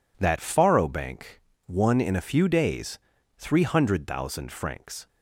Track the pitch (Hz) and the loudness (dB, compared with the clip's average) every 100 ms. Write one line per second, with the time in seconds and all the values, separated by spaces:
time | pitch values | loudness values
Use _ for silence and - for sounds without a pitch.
0 | _ _ 92 80 - - 190 147 80 76 | _ _ 0 0 0 4 6 4 2 -4
1 | 65 62 - - _ _ - 90 110 123 | -8 -12 -18 -20 _ _ -6 0 2 2
2 | 95 95 - 143 185 165 131 65 - - | 2 -2 0 0 2 0 0 -4 -10 -16
3 | _ _ _ _ - 175 160 160 123 92 | _ _ _ _ 0 2 2 2 2 0
4 | 71 65 67 - 64 - 76 - - - | -2 -8 -8 -10 -12 -8 -8 -8 -14 -18
5 | - _ | -18 _